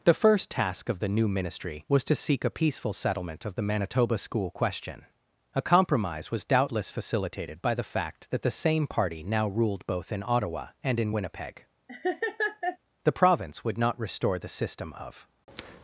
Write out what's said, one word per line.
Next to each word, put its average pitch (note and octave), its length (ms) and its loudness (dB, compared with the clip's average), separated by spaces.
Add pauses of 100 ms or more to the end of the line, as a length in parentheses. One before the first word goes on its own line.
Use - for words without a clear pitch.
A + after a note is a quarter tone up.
The E3+ 120 8
first G#3+ 340 6
task - 400 -2
of G2+ 80 0
the G2 120 0
new A2 180 4
Ministry F2+ 600 -2
was C#3 180 4
to D#3 100 2
seek - 280 0
a B2 60 2
peaceful D3 420 -2
settlement F#2 540 -2
of G2+ 80 -4
the - 80 -2
Manitoba G#2+ 560 2
school G2 320 -2
question. - 560 -4 (480)
A C#3 80 0
compromise A2 680 2
was A2 120 -2
doubtless B2+ 460 2
facilitated F#2 720 -4
by A#2+ 140 0
the G#2+ 80 -2
fact - 480 -6
that A#2+ 100 -2
the C3 80 2
same D#3 380 0
party E2 340 0
now G#2+ 260 0
ruled G#2 380 0
both F2+ 260 -2
in G2+ 140 -4
Ottawa F#2 440 -2 (140)
and B2 160 0
in G#2+ 140 0
Winnipeg. F#2+ 540 -6 (1400)
The D3+ 80 4
province A#2 540 0
would G#2+ 120 -2
not A#2 220 0
restore G2+ 400 -2
the G2+ 80 -8
system F#2 460 -6
of D2+ 340 -14 (560)